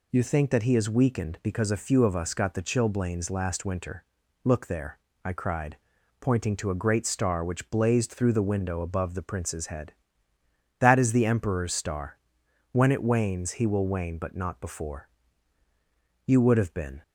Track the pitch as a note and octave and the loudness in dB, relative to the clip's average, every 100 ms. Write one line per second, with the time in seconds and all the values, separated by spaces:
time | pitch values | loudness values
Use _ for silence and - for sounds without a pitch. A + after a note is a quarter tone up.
0 | _ B2 A#2 D3 C#3 A#2+ A2+ A#2+ G#2+ A2 | _ 0 2 2 2 2 4 2 2 2
1 | C3 A2+ D#2+ E2 A2+ - G#2 G2+ - C3 | 2 2 -8 -6 -6 -2 -2 -2 2 4
2 | A2+ F2+ E2 - G2 - F2+ C3 A2+ G2 | 4 2 -4 -2 -2 -4 -4 0 0 0
3 | F2+ F2 E2+ F#2+ F#2 - G2 F2+ - - | -4 -4 -4 -4 -4 -4 -6 -6 -6 -12
4 | _ _ _ _ B2 A#2+ - E2+ C#2+ - | _ _ _ _ 0 0 0 -8 -8 -14
5 | _ _ F#2 F2 G2 E2 D2+ - _ _ | _ _ -8 -6 -4 -4 -6 -12 _ _
6 | _ _ - A#2 A2 G2+ G2+ F2+ G#2+ A2+ | _ _ 0 0 0 -2 -4 -2 0 0
7 | - - F#2+ E2+ E2+ F2 - A2 A2+ A#2+ | -2 -4 -2 -2 -4 -6 -4 0 2 2
8 | A2+ - B2 A2 G2 G2+ F2+ E2+ E2+ F#2+ | 0 0 2 2 0 -2 -2 -4 -4 -2
9 | F2+ F2+ - G2 E2+ E2 D#2+ D#2+ D2 _ | -2 -6 -6 -6 -6 -8 -8 -10 -12 _
10 | _ _ _ _ _ _ _ _ B2 C3 | _ _ _ _ _ _ _ _ 6 6
11 | B2 A#2+ A2 A2+ G#2+ F#2 F2 - - D2+ | 6 4 4 2 0 -2 -2 -4 -6 -6
12 | C#2+ - _ _ _ _ _ B2 C3 C3+ | -8 -14 _ _ _ _ _ 2 4 2
13 | A#2 A#2 G#2 F#2 F2+ - A2+ G2+ F#2+ F#2+ | 2 2 0 -2 -6 -2 0 2 0 -2
14 | E2+ E2 E2+ - F2+ D#2 E2+ - D#2 C#2+ | -4 -6 -8 -6 -6 -6 -12 -10 -10 -10
15 | - _ _ _ _ _ _ _ _ _ | -14 _ _ _ _ _ _ _ _ _
16 | _ _ - C3 A#2+ A2+ F#2 F2 C#2+ C2+ | _ _ 2 4 6 4 2 -4 -8 -12
17 | _ | _